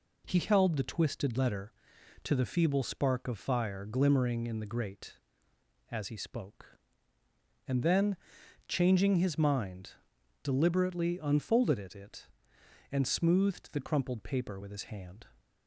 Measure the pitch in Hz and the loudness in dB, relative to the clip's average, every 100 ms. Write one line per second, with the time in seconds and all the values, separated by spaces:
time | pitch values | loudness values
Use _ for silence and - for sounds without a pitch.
0 | _ _ - 180 - 202 185 151 127 - | _ _ -2 -2 2 4 4 2 -2 0
1 | 156 - 139 113 131 101 101 _ _ - | -2 0 -2 0 0 -2 -8 _ _ -20
2 | - - - 131 123 - 165 139 123 - | -20 -16 -2 0 0 2 2 2 -2 -2
3 | 135 127 - 113 - 123 110 98 104 123 | 0 0 -4 -6 -2 0 -2 -6 -4 2
4 | 143 139 123 117 117 113 107 117 104 98 | 4 4 2 0 -2 -4 -4 -4 -4 -8
5 | - - _ _ _ _ _ _ _ 113 | -18 -18 _ _ _ _ _ _ _ -8
6 | 101 107 - 120 98 _ - _ _ _ | -6 -10 -8 -10 -10 _ -20 _ _ _
7 | _ _ _ _ _ _ - 127 151 190 | _ _ _ _ _ _ -4 0 2 2
8 | 208 190 - - - - - - 175 185 | 2 -2 -10 -20 -20 -20 -8 2 4 6
9 | 196 185 185 151 151 139 98 92 95 - | 4 4 2 2 2 2 -2 -8 -16 -20
10 | _ _ _ _ - 131 170 180 185 175 | _ _ _ _ -2 2 2 2 -2 0
11 | 170 175 147 147 - 233 214 113 95 101 | -2 -2 0 0 4 2 4 0 -4 -12
12 | 101 - - _ _ _ - - _ 139 | -16 -18 -20 _ _ _ -20 -20 _ -2
13 | 135 - 165 185 196 - - 143 - 147 | -2 0 2 4 2 -2 -8 -8 -2 -2
14 | 131 120 - 131 123 98 98 101 - 104 | 0 -6 -4 -4 -4 -10 -10 -10 -10 -10
15 | 90 101 - _ _ _ | -10 -14 -20 _ _ _